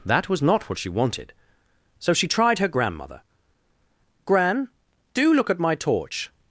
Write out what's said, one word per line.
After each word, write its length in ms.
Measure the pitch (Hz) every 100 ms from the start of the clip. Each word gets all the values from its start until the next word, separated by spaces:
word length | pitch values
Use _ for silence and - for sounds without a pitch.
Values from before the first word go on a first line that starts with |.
That 240 | 92 131 180
was 120 | 180
not 280 | 143 208 -
what 100 | 92
she 100 | 90
wanted 440 | 92 123 - - _ _ _ _ _ _ _
so 140 | -
she 140 | 170 180
tried 300 | - 233 208
her 100 | 190
grandmother: 540 | 127 113 80 67 65 _ _ _ _ _ _ _ _ _ _
"Gran, 440 | - 190 180 233 262 _ _ _ _
do 180 | - 311
look 200 | 302 -
at 80 | 180
my 160 | 165
torch." 560 | 147 - 104 73 - - _ _